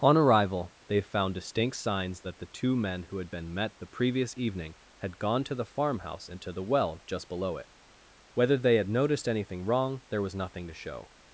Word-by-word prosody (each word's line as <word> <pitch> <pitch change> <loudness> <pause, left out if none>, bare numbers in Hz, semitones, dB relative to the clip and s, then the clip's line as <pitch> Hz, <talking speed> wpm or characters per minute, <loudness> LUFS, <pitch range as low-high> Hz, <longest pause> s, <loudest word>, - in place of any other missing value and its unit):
On 145 +4 +9
arrival 100 - +6
they 105 0 +3
found 95 -2 0
distinct 115 +7 -1
signs 95 -4 -2
that 90 -2 -10
the 90 - -10
two 130 +8 0
men 95 -6 -1
who 95 +3 -8
had 90 -2 -7
been 85 -1 -8
met 105 +4 -2
the - - -12
previous 125 0 0
evening 95 -10 -4 0.2
had 95 -2 -8
gone 115 +6 +2
to 140 - -5
the 125 -3 -2
farmhouse 115 - -3
and 90 +1 -13
to 90 - -7
the 95 +1 -6
well 140 +8 +1
just - - -6
below 90 +1 -3
it. - - -12 0.7
Whether 125 +3 +6
they 125 -3 +6
had 100 -3 +3
noticed 140 +5 +2
anything 95 -5 -2
wrong, 130 +3 +2
there 105 -1 -1
was 100 0 -3
nothing 90 -2 -6
to 80 - -12
show. - - -10
100 Hz, 210 wpm, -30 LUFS, 90-125 Hz, 0.7 s, On